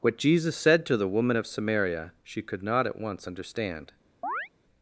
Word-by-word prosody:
What 115 - +2
Jesus 160 +2 +3
said 160 +1 +6
to 125 - +3
the 100 -2 0
woman 115 +5 +2
of 110 - 0
Samaria, 95 -6 -2
she - - -8
could 100 - -8
not 120 +4 +2
at - - -6
once 105 -5 -7
understand. 90 -4 -7
110 Hz, 175 wpm, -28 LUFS, 95-130 Hz, -, said